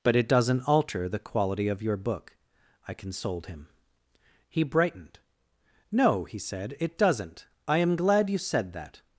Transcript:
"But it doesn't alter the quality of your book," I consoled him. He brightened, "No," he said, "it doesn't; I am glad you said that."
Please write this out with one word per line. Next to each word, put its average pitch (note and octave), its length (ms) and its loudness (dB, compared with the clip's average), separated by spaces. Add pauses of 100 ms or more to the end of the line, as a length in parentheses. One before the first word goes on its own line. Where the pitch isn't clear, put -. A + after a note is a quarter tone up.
"But A#2+ 120 2
it A#2+ 120 2
doesn't B2+ 400 2
alter D3 400 0
the G2+ 120 -4
quality G2+ 480 -2
of G2+ 140 -2
your G#2+ 160 -2
book," G#2 380 -6 (520)
I G2 60 -8
consoled F#2 540 -8
him. D2+ 200 -14 (840)
He D#3+ 140 0
brightened, D#3 560 -2 (720)
"No," F#3+ 320 4
he - 160 -10
said, G#2 380 -8
"it E3 200 -4
doesn't; A2 480 0 (220)
I D3+ 100 2
am F3 180 2
glad G3 340 4
you G3 80 0
said G#2 340 -2
that." D#2+ 300 -12 (160)